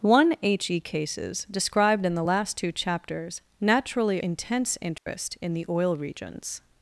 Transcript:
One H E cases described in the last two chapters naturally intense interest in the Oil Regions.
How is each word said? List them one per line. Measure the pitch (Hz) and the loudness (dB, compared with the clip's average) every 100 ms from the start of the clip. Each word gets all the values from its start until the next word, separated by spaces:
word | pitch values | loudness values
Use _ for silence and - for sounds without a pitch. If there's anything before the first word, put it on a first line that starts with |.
One | 208 247 330 - | 8 8 6 4
H | 202 196 - | 0 0 0
E | 175 | -4
cases | - 156 151 - 90 - - | -2 -4 -4 -6 -6 -6 -6
described | 196 - 214 208 214 185 | -4 0 4 4 4 2
in | |
the | 170 | 0
last | 165 190 208 - | 2 0 0 -4
two | 175 | -4
chapters | 165 185 170 - 160 165 - _ _ | -2 -2 -4 -4 -8 -8 -12 _ _
naturally | 208 240 - 247 220 190 | 4 4 2 0 0 0
intense | 175 170 - 247 247 - | -2 -4 -2 -2 -2 -4
interest | 170 160 - - - - | -6 -6 -8 -8 -10 -6
in | 175 | -4
the | 165 - | -4 -2
Oil | 170 180 156 | 0 2 0
Regions. | 143 - 92 - - - _ _ | -4 -8 -10 -10 -12 -12 _ _